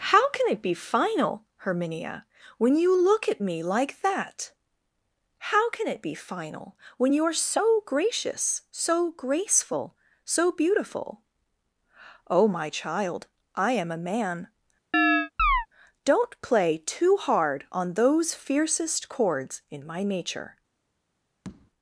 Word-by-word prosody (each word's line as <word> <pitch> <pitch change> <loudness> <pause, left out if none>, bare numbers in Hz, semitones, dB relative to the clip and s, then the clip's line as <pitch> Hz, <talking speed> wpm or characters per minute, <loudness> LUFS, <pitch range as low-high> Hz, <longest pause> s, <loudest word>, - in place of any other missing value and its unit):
"How 390 +2 +6
can - - +1
it 455 - -2
be 180 -3 0
final, 265 - -1
Herminia, 175 -4 -6 0.3
when 240 +5 +4
you 365 +3 +4
look 425 +6 +4
at - - -2
me 175 -5 -4
like 210 +11 -2
that? 400 +5 -3 0.9
How 435 +2 +2
can 455 -1 -5
it - - -5
be - - -7
final, 185 +1 -12 0.2
when 255 +2 +3
you're 315 +4 +2
so 430 +6 +2
gracious, 445 - 0
so 340 0 0
graceful, 305 +6 +1 0.3
so 345 +2 +2
beautiful? 390 +9 -2 1.1
Oh, - - +5
my 170 -7 -3
child, 170 +5 -5 0.3
I 195 +7 +1
am 175 -9 -2
a 165 +1 -7
man; 185 -2 -4 1.6
don't 480 0 +2
play 175 - +2
too 350 - +2
hard 160 - 0
on 180 0 -4
those 295 - +3
fiercest 310 +3 0
chords 170 - -2
in 145 -1 -14
my 165 +4 -7
nature." 190 -4 -5
260 Hz, 120 wpm, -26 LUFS, -, 1.6 s, How